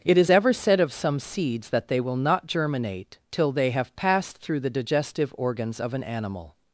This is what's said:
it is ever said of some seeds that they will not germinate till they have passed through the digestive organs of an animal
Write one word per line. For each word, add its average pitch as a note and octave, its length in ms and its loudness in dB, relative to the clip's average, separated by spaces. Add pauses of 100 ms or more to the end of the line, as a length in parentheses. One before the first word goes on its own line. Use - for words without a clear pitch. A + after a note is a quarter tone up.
it F3 140 6
is F3+ 140 6
ever G3+ 240 6
said G3 260 2
of D3+ 140 2
some C#3+ 260 -2
seeds B2 500 -6
that A#2+ 200 -2
they B2+ 100 0
will B2+ 160 -4
not D3+ 300 0
germinate B2 720 -4 (140)
till D3 200 2
they C3 200 0
have B2+ 240 -4
passed F#3+ 420 0
through D3 240 -4
the C3 80 -2
digestive C#3 680 -2
organs A#2 420 -4
of B2 140 -4
an C3 100 -6
animal G2 520 -8 (180)